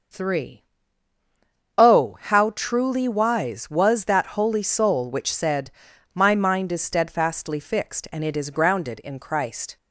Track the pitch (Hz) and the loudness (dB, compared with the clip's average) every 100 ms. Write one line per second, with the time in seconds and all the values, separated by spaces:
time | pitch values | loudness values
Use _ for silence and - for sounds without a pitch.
0 | _ - 190 175 120 117 _ _ _ _ | _ -6 -2 -2 -4 -14 _ _ _ _
1 | _ _ _ _ _ _ _ - 233 190 | _ _ _ _ _ _ _ 6 8 8
2 | 113 - - 208 214 - - 240 262 254 | 4 -8 0 2 2 -4 -4 -2 0 -2
3 | 254 208 220 233 127 110 - 156 202 233 | -2 0 0 0 -4 -8 -4 2 2 2
4 | 190 190 - - 220 214 196 - 214 147 | 2 0 0 -2 0 0 -2 0 2 2
5 | 123 131 - - 160 143 135 _ - _ | -2 -4 -4 -4 -2 -2 -4 _ -20 _
6 | _ 180 196 208 190 190 185 175 - 170 | _ 0 2 4 2 0 -2 -6 -2 -2
7 | 160 - 160 - - 151 - 214 - - | -2 -2 -2 -2 -8 -8 -4 -4 -4 -10
8 | - 160 156 151 143 143 165 196 135 113 | -10 -6 -4 -4 -6 0 0 0 -4 -10
9 | - 135 - 151 123 - - - _ | -12 -14 -6 -4 -4 -8 -14 -16 _